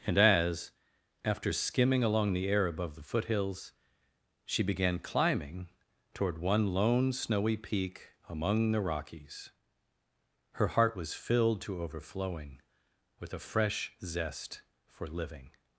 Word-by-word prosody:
And -, -, 0 dB
as, 85 Hz, -5 st, +6 dB, 0.5 s
after -, -, -1 dB
skimming 125 Hz, 0 st, +3 dB
along 105 Hz, -3 st, +2 dB
the 90 Hz, +1 st, -1 dB
air 100 Hz, -1 st, +3 dB
above 85 Hz, -2 st, -5 dB
the 80 Hz, -, -14 dB
foothills, 100 Hz, -5 st, -2 dB, 0.7 s
she -, -, +1 dB
began 95 Hz, -2 st, +1 dB
climbing 90 Hz, +5 st, -1 dB, 0.4 s
toward 90 Hz, -5 st, -2 dB
one 100 Hz, +2 st, +2 dB
lone 120 Hz, +7 st, +3 dB
snowy 110 Hz, -3 st, 0 dB
peak 95 Hz, -4 st, -5 dB
among 105 Hz, +7 st, +1 dB
the 110 Hz, -, +2 dB
Rockies, 75 Hz, -4 st, -6 dB, 1.0 s
her -, -, +1 dB
heart 115 Hz, -1 st, +3 dB
was 85 Hz, -4 st, -5 dB
filled 115 Hz, -3 st, +2 dB
to 95 Hz, -4 st, -5 dB
overflowing 80 Hz, -2 st, -7 dB, 0.6 s
with -, -, -11 dB
a -, -, -5 dB
fresh 110 Hz, -2 st, -1 dB
zest 85 Hz, -4 st, -5 dB, 0.2 s
for -, -, -10 dB
living. 80 Hz, -5 st, -8 dB
95 Hz, 125 wpm, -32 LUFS, 85-110 Hz, 1.0 s, as